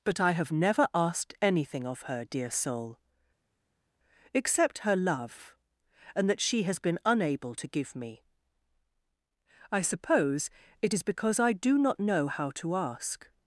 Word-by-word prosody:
But 205 -3 -1
I 180 -1 +5
have 170 -2 -2
never 200 - +4
asked 170 +1 0
anything 155 -9 +1
of 125 0 -7
her, 120 -3 -6
dear 130 -3 -5
soul, 115 -2 -3 1.4
except 270 +1 +3
her 205 -2 +4
love, 165 -11 -3 0.6
and 200 0 +2
that 205 - +1
she 235 -4 +2
has 190 -2 -2
been 175 -2 -1
unable 150 - +1
to 155 - -8
give 140 -2 -5
me. 115 -3 -11 1.5
I 200 - +1
suppose 155 - +2 0.3
it 215 -1 +1
is 195 -6 +1
because 220 +2 0
I 240 0 +5
do 255 +7 +3
not 270 -6 +2
know 195 -8 +1
how 145 -1 -4
to 165 +5 -4
ask. 150 -11 -5
175 Hz, 150 wpm, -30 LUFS, 140-210 Hz, 1.5 s, I